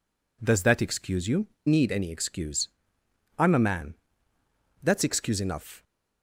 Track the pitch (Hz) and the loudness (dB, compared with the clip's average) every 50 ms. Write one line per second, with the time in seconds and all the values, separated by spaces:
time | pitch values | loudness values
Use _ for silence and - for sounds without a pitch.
0 | _ _ _ _ _ _ _ _ 113 110 113 101 - 120 120 - 107 - - - | _ _ _ _ _ _ _ _ 0 2 2 4 4 4 4 4 0 -4 -4 -10
1 | - - 92 92 87 101 131 190 214 _ _ _ _ 147 151 160 135 95 95 101 | -6 -4 -4 -2 -2 -2 -2 -2 -2 _ _ _ _ 2 2 4 2 0 0 -4
2 | 95 85 82 - - - - 95 80 76 71 - - - _ _ _ _ _ _ | -4 -6 -6 -8 -8 -8 -6 -6 -8 -6 -4 -6 -6 -6 _ _ _ _ _ _
3 | _ _ _ _ _ _ _ - 160 180 175 127 110 101 95 85 76 73 - _ | _ _ _ _ _ _ _ 2 4 4 4 4 4 2 0 -4 -6 -12 -16 _
4 | _ _ _ _ _ _ _ _ _ _ _ _ _ _ _ _ - 160 196 - | _ _ _ _ _ _ _ _ _ _ _ _ _ _ _ _ -2 -2 0 2
5 | - 143 - - - - 110 95 98 95 85 76 - - - - _ _ _ _ | 0 -2 -2 -4 -2 -2 -2 -2 -2 -4 -4 -6 -10 -16 -20 -20 _ _ _ _
6 | _ _ _ _ | _ _ _ _